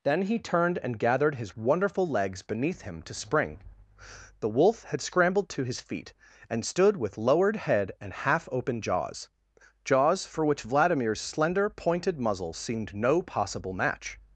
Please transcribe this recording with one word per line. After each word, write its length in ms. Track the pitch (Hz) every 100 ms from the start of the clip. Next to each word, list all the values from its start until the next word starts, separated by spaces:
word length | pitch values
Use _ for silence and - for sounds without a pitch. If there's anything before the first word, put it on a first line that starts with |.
Then 200 | 143 160
he 160 | 190 226
turned 400 | - 175 175 180
and 180 | 123 110
gathered 380 | 120 131 147
his 200 | 131 104
wonderful 520 | - 113 165 196 - 180
legs 340 | 113 98 92
beneath 400 | - 107 147 190
him 220 | 101 82
to 100 | -
spring. 460 | 107 - 151 92 76 - - - - - - - _
The 100 | 110
wolf 360 | 113 180 226
had 140 | - 139
scrambled 480 | - 180 175 196 196
to 140 | -
his 160 | 123 120
feet, 340 | - 92 - _ - - -
and 160 | 117
stood 320 | - - 196 196
with 220 | 104 -
lowered 360 | 113 151 196
head 360 | 214 - 110 98 -
and 100 | 98
half 380 | - 139 160 -
open 300 | 131 123 120
jaws 480 | 107 90 58 - - _ _ _ - _
jaws 400 | - 131 143 185
for 180 | - -
which 180 | 156 143
Vladimir's 580 | 110 139 175 151 113 107
slender, 480 | - - 156 185 208
pointed 500 | - 170 175 185 160
muzzle 340 | 117 95 85
seemed 420 | - - 113 107
no 260 | 104 117 165
possible 520 | 185 113 101 107 92
match. 460 | 95 131 - - - -